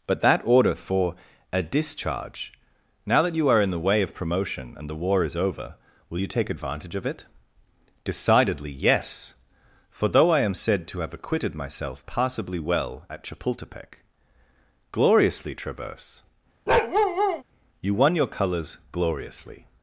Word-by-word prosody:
But - - 0
that - - +6
order 125 +2 +5
for 95 -2 -1 0.4
a 95 - +1
discharge! 150 - -2 0.5
now - - +5
that 175 -1 -2
you 155 -3 +2
are 110 - +6
in 100 -2 +1
the 85 - -3
way 100 +5 +3
of 95 - -3
promotion 85 -8 -4
and 75 0 -10
the 75 - -6
war 90 +3 +1
is - - -3
over, 90 0 -3 0.4
will 85 - -5
you 95 +2 -2
take - - -2
advantage 75 +6 -6
of 100 - -5
it?" - - -5 0.8
"Decidedly, 75 0 +3
yes! 70 - +2 0.5
for 105 - -1
though 170 +10 +6
I 160 - +5
am 100 -7 +1
said 100 -5 +2
to 90 -1 -6
have 80 - -5
acquitted - - -3
myself - - -6
passably 110 -9 -1
well 75 - -2
at - - -12
Chapultepec," 125 -1 -8 0.9
"Gloriously, - - +4
Traverse! - - -7 1.6
You 100 +2 -1
won 145 - +4
your - - +3
colors 90 -5 -2
gloriously!" 85 -2 -4
95 Hz, 145 wpm, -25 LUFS, 85-110 Hz, 1.6 s, that